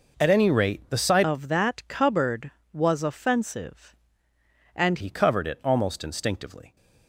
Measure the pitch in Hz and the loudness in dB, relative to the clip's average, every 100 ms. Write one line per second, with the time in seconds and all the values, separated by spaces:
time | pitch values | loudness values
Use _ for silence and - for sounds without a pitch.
0 | _ _ 151 208 208 123 101 104 - 127 | _ _ 2 4 4 4 2 -2 -6 -4
1 | - 185 175 143 139 160 214 - _ - | 2 2 2 -2 -2 0 0 -4 _ 0
2 | 277 196 127 117 143 _ _ 156 165 156 | 0 2 -2 -4 -10 _ _ -2 0 0
3 | 151 - 254 247 214 113 85 - - _ | -4 -4 -2 0 -2 -10 -12 -16 -20 _
4 | _ _ _ _ _ _ _ - 180 180 | _ _ _ _ _ _ _ -2 -2 -2
5 | 98 - 190 107 80 71 135 127 98 - | -6 0 2 2 -4 -4 0 0 0 -4
6 | 78 - 113 92 69 - - _ _ _ | -10 -6 -6 -6 -10 -16 -20 _ _ _